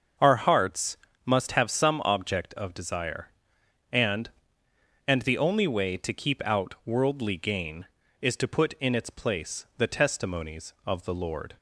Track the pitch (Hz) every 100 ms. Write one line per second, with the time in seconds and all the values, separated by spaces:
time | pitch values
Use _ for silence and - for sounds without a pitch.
0 | _ _ 143 123 - 151 95 - - -
1 | _ _ - 127 - - 117 - 156 156
2 | - 101 - 92 - - 98 - 87 90
3 | 85 76 - _ _ _ _ _ _ 123
4 | 110 101 117 _ _ _ _ _ _ _
5 | - 131 123 123 160 214 190 107 95 92
6 | - - 143 135 104 107 92 - - 120
7 | 135 143 107 90 - 101 80 80 - _
8 | _ _ 127 - 131 - 156 - 131 120
9 | - - 123 90 78 - - - - -
10 | 147 - 98 85 78 80 - _ - 92
11 | - 90 85 78 60 -